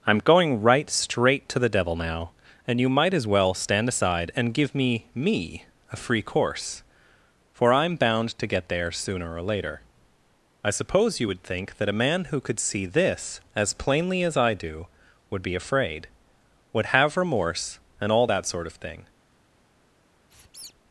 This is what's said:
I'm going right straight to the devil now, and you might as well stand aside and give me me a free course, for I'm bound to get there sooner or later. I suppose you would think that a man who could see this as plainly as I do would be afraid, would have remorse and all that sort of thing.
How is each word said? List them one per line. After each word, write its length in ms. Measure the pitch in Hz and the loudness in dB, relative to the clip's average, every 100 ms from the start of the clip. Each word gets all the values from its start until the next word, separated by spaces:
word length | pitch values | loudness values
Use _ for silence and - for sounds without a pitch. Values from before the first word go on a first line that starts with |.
| - | 4
I'm 100 | 104 | 4
going 440 | - 175 165 117 | 6 6 6 2
right 280 | 110 131 - | 4 4 2
straight 580 | - - - 123 139 - | -6 -4 2 2 2 -2
to 100 | 131 | -2
the 100 | 123 | 0
devil 260 | 104 87 | 2 0
now, 360 | 82 82 80 82 _ - - | -2 -4 -4 -8 _ -20 -12
and 140 | - 120 | -4 0
you 100 | 131 | 2
might 240 | 135 175 | 2 2
as 140 | 175 110 | 0 2
well 260 | 101 95 | 4 4
stand 340 | 92 - 104 120 | 0 0 0 0
aside 440 | - 92 85 85 | 0 0 0 -2
and 180 | - 120 | -2 -2
give 200 | 113 143 | 0 -2
me 320 | 139 127 113 - | 0 0 -2 -6
me 520 | 120 165 180 82 - - _ _ | -4 -2 -2 -6 -12 -20 _ _
a 40 | |
free 280 | 107 - 113 | -12 -2 -2
course, 580 | - 156 92 - - - _ _ _ _ _ _ _ | 0 -2 0 -4 -10 -12 _ _ _ _ _ _ _
for 200 | - 120 | 2 4
I'm 260 | 131 165 170 | 4 2 0
bound 320 | 117 113 113 - | 2 2 -2 -6
to 80 | 110 | -2
get 200 | 98 - | -2 -2
there 240 | 87 85 | -4 -4
sooner 400 | - - 92 85 | -4 -6 -6 -6
or 120 | 82 | -6
later. 380 | 92 104 80 76 - _ _ _ _ _ _ _ | -4 -4 -4 -10 -18 _ _ _ _ _ _ _
I 80 | 104 | -2
suppose 480 | - - 190 233 - | -2 0 2 2 0
you 100 | 110 | -2
would 160 | 92 | -4
think 360 | - 90 98 - | -6 -6 -6 -4
that 100 | 101 | -2
a 140 | 104 | 2
man 220 | 127 180 | 0 0
who 140 | 160 143 | -2 -6
could 220 | - 113 | -4 -4
see 240 | - 107 | -4 -4
this 560 | 92 127 180 87 - - _ - | 0 0 0 -2 -8 -14 _ -2
as 160 | 104 | -2
plainly 500 | - - 143 180 185 | -2 0 0 0 -2
as 140 | 175 147 | 0 2
I 160 | 120 | 2
do 340 | 104 82 78 82 _ _ _ _ | 0 -6 -10 -14 _ _ _ _
would 120 | 101 | -6
be 120 | 90 | -2
afraid, 520 | 87 - 135 101 78 - _ _ _ _ _ _ | -4 0 0 0 -6 -14 _ _ _ _ _ _
would 140 | 113 107 | -2 2
have 300 | 131 147 185 | 4 4 2
remorse 640 | 180 120 85 85 - - _ - | 0 0 0 -2 -8 -14 _ -6
and 120 | 104 | 2
all 160 | 110 | 4
that 200 | 120 98 | 4 0
sort 220 | 87 90 82 | -2 -6 -8
of 60 | |
thing. 340 | - 82 80 - _ _ _ _ _ _ _ _ _ _ _ _ - - - - _ _ | -12 -14 -14 -20 _ _ _ _ _ _ _ _ _ _ _ _ -20 -20 -20 -20 _ _